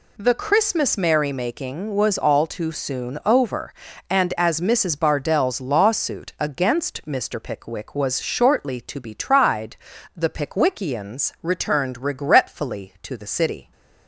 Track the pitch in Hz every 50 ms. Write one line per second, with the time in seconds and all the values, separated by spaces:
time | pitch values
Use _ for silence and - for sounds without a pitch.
0 | _ _ _ - 196 240 240 - - - 403 440 427 - - 330 294 - - 202
1 | 185 165 160 151 147 143 139 131 123 120 - - 139 127 131 160 196 220 202 202
2 | 208 214 190 - - 147 147 143 160 160 - - 165 160 156 - - - 135 127
3 | 123 120 135 147 - 202 233 262 254 202 123 98 60 - _ - - - - -
4 | _ _ 196 190 180 175 - - 175 170 160 151 170 202 240 - - 175 147 -
5 | 165 151 147 143 131 160 160 151 131 127 123 - 131 127 139 156 190 220 214 -
6 | - - 107 90 - - - _ 151 151 135 - 175 202 285 349 - - _ -
7 | - 156 143 131 - - - 113 - - 113 _ - - 117 107 - - - 143
8 | 139 131 127 - - - - - 240 262 294 - - 143 127 123 - - - 143
9 | 123 110 107 - - - 269 277 247 160 120 107 113 110 - _ - - - -
10 | - - _ 170 160 156 _ - 151 - - 185 254 370 - - 202 151 127 107
11 | 98 98 113 143 - - - _ - 165 180 175 - - 156 147 135 127 127 120
12 | 127 143 139 127 143 139 185 262 - - - - 156 127 113 101 95 95 _ _
13 | - - 127 104 107 - - - 165 151 101 69 - _ _ _ _ _ _ _
14 | _